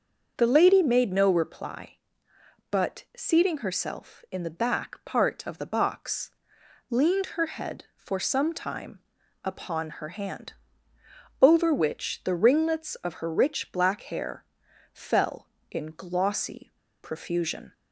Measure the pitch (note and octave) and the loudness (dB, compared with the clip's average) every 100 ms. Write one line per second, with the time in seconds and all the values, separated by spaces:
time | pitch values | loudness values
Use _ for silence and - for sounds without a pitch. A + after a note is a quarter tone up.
0 | _ _ _ - A#3 C#4 F4+ F#4+ D#4 B3 | _ _ _ -2 4 6 8 6 6 2
1 | A3+ F#3+ G3 F3 E3 - C#3 - - _ | 2 4 4 4 0 -6 -12 -12 -16 _
2 | _ _ _ _ - _ _ G3 F3+ - | _ _ _ _ -20 _ _ -2 -2 -4
3 | - - - E4 F4 D#4 G#3 - - - | -20 -12 0 2 2 -2 -4 -4 -6 -8
4 | - - - F#3 E3+ E3+ A#3+ E3 - - | -12 -20 -10 -6 -6 -4 -2 -2 -4 -16
5 | - B3+ F3+ - - D#3 D3+ A3+ D#3 - | -4 0 0 -2 -12 -8 -4 0 0 -2
6 | - - - _ _ _ _ - _ A#3+ | -10 -10 -10 _ _ _ _ -20 _ 0
7 | D#4+ F#4+ F#4+ - D#4+ - D3 D3 - _ | 2 2 -2 -4 -6 -4 -8 -10 -16 _
8 | - F#3+ - C4+ D#4 D#4+ D3 - - - | -6 -4 -2 0 -2 -4 -8 -8 -12 -16
9 | _ _ _ _ - - - E3 D#3 - | _ _ _ _ -10 -8 -6 -4 -4 -8
10 | D#3+ F3+ G3 D#3+ - - _ _ _ _ | -10 -8 -8 -8 -12 -20 _ _ _ _
11 | - - - _ C#4 E4 E4 C4 D3+ - | -20 -20 -20 _ 6 8 4 2 0 -2
12 | - - - F3 A3 D4+ D#4+ D#4+ - - | -10 -6 -4 4 4 4 0 -2 -6 -8
13 | F3 - E3 E3 C#4+ - - F#3 F3+ G#3 | -8 -6 -4 0 0 -2 -8 0 0 0
14 | - E3 - - _ _ _ _ _ - | -8 -8 -6 -10 _ _ _ _ _ -20
15 | - G#3+ C#3+ - _ _ _ E3 D#3 D#3+ | 0 4 4 0 _ _ _ -8 -8 -12
16 | F3+ F3+ G3 G3+ - - - _ _ _ | -4 0 0 -2 -8 -12 -18 _ _ _
17 | - D#3+ - F3 E3 - - _ _ | -10 -10 -2 -2 -2 -6 -14 _ _